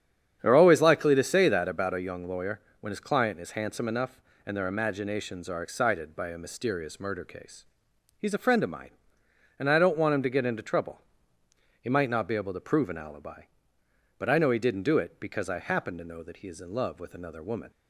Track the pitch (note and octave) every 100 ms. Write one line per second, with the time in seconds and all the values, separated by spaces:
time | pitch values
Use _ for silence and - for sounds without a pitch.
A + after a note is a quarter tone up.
0 | _ _ _ _ A2 C3+ F3+ C#3 D#3+ D3+
1 | D3+ C3+ B2 F#3 F3 G2 F2 E2+ F#2 F2+
2 | F#2 F2+ F2+ F2+ F#2 G#2+ _ _ G#2+ G2
3 | - C#3+ A2 E2+ F2 - G#2+ - A#2 A2+
4 | C3 - _ _ - G2+ F#2 G2+ A2 F#2+
5 | G#2 G#2 - F#2 E2+ E2+ E2+ - A#2+ F2+
6 | D#2 D#2 F2+ E2+ E2+ - B2 F2+ D#2 -
7 | G2 F2+ D#2+ - - - _ _ _ _
8 | _ _ G#3 G3+ - A#3+ A2+ D2 C2 _
9 | _ _ _ _ _ _ C3+ D#3 F3+ D#3
10 | D#3 C#3+ C3 C3+ B2 A2 - E3 - -
11 | _ _ _ _ _ _ _ _ A#2+ C#3+
12 | C3 A#2 G#2+ A2 G2 F2+ - D#3 G2+ E2
13 | D#2 D2 D2+ D2 - _ _ _ _ _
14 | _ _ B2 D3+ D3 A#2 A#2+ G2 F#2+ D3
15 | F2 _ G#2 - F#2 F2 - F#3 - E2+
16 | E2+ E2 E2 E2 G2 E2 F2 A2 G#2+ D2+
17 | F2 F2 F2 D#2+ E2 A2+ C#2 _